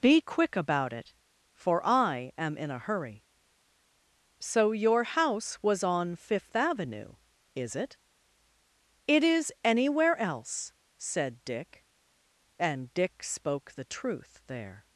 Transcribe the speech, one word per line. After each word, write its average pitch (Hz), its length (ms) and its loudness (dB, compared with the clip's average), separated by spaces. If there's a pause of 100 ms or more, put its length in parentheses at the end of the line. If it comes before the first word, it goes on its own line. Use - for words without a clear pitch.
"Be 285 180 8
quick - 360 0
about 143 380 -2
it, 117 200 -12 (400)
for - 320 0
I 175 500 0
am 156 220 -4
in 147 140 -6
a 127 80 -6
hurry. 139 440 -6 (1160)
So 214 320 2
your 220 320 2
house - 580 -2
was 202 220 2
on 175 320 0
Fifth - 400 -4
Avenue, 196 640 -2 (360)
is 123 220 -6
it?" 202 220 -6 (1080)
"It 294 160 6
is 330 300 2 (100)
anywhere 285 540 2
else," 151 560 -6 (240)
said 131 480 -4
Dick, 127 400 -8 (720)
and 135 380 -4
Dick 180 300 -2
spoke - 480 -6
the - 160 -14
truth - 600 -10
there. 110 380 -12 (100)